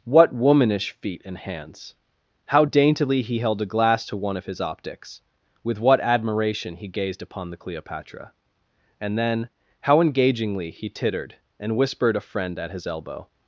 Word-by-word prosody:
What 160 +6 +8
womanish 125 -6 +4
feet 95 -4 -8
and 95 -2 -10
hands! 80 -6 -11 0.5
How 145 +2 +6
daintily 145 -2 +4
he 115 0 -3
held 110 -2 -1
a - - 0
glass 115 +2 +2
to 105 - -7
one 100 -1 -3
of 90 - -9
his - - -8
optics! - - -8 0.4
with 115 -2 -3
what 130 +3 +6
admiration 110 -6 0
he 100 +2 -11
gazed 95 0 -5
upon 90 -3 -10
the 85 - -11
Cleopatra! - - -11 0.7
and 105 +1 -3
then, 115 0 -1 0.3
how 145 +3 +6
engagingly 115 - +1
he - - -9
tittered - - -4 0.2
and 110 +2 -3
whispered 130 -4 +2
a - - -2
friend 90 -4 -6
at 85 - -6
his 90 -1 -10
elbow! 80 -2 -8
110 Hz, 165 wpm, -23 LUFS, 95-130 Hz, 0.7 s, What